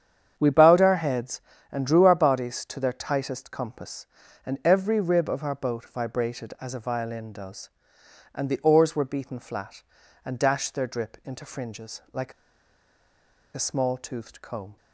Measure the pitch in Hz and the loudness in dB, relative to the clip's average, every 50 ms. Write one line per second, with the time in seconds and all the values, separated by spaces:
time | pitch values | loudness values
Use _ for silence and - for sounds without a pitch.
0 | _ _ _ _ _ _ _ _ 151 147 139 160 156 165 175 180 190 190 190 170 | _ _ _ _ _ _ _ _ 2 4 8 8 10 10 10 8 6 4 4 2
1 | 156 147 127 123 120 - - - _ _ - _ _ _ - 139 135 127 151 170 | 0 -2 -2 -2 -4 -6 -12 -16 _ _ -20 _ _ _ -6 -6 0 2 4 6
2 | 185 185 180 165 160 143 131 127 123 120 - - - _ - 135 127 127 120 _ | 8 6 6 6 4 2 2 2 -2 -8 -10 -12 -14 _ -8 -4 -4 -4 -4 _
3 | - - 147 139 131 - 131 - - - - - 127 110 - - - - - - | -6 -4 -4 -4 -2 -6 -8 -10 -10 -14 -8 -8 -8 -8 -8 -14 -16 -14 -14 -18
4 | - _ _ _ _ - _ _ _ - 135 - _ 165 185 196 190 202 220 214 | -18 _ _ _ _ -20 _ _ _ -8 -8 0 _ 2 2 4 2 0 0 0
5 | 185 165 175 175 156 - 107 135 151 147 143 - - 127 117 117 - - _ 127 | 0 2 2 2 2 0 -4 -4 -4 -6 -6 -4 -4 -4 -4 -6 -10 -12 _ -6
6 | 120 113 - 127 117 117 120 - 117 104 - _ 143 127 123 123 110 127 120 117 | -6 -4 -2 -2 -2 -2 -4 -10 -14 -14 -14 _ -12 -10 -10 -8 -6 -4 -4 -4
7 | 113 113 117 117 110 110 104 104 98 95 98 - - _ _ _ _ _ _ _ | -4 -6 -8 -10 -10 -12 -12 -12 -12 -12 -14 -16 -20 _ _ _ _ _ _ _
8 | _ _ - - _ _ _ - 139 131 139 - - 156 156 160 165 156 - 151 | _ _ -20 -20 _ _ _ -8 -4 -4 -4 0 2 4 6 6 4 4 0 -4
9 | 139 131 - 139 131 _ 135 120 - - 120 104 98 - - - _ _ _ _ | -4 -2 -4 -8 -8 _ -12 -14 -12 -10 -8 -8 -8 -10 -16 -20 _ _ _ _
10 | _ _ _ _ _ 131 127 120 143 135 135 131 - - _ 135 131 123 - 120 | _ _ _ _ _ -10 -4 0 0 0 0 -2 -6 -8 _ -6 -6 -4 -4 -8
11 | 113 - - _ _ 135 131 - 147 - - 143 127 117 104 - 113 113 - - | -8 -8 -10 _ _ -14 -14 -14 -14 -14 -10 -10 -10 -10 -12 -14 -14 -16 -16 -18
12 | _ _ - 127 131 - - _ _ _ _ _ _ _ _ _ _ _ _ _ | _ _ -8 -8 -8 -8 -12 _ _ _ _ _ _ _ _ _ _ _ _ _
13 | _ _ _ _ _ _ _ _ _ _ - 131 - - - 139 131 127 127 123 | _ _ _ _ _ _ _ _ _ _ -10 -10 -8 -6 -2 -2 -2 -2 -4 -6
14 | - - 131 120 110 - - - - - 123 110 95 104 104 _ _ _ | -10 -10 -10 -10 -10 -12 -20 -20 -14 -12 -12 -12 -12 -14 -20 _ _ _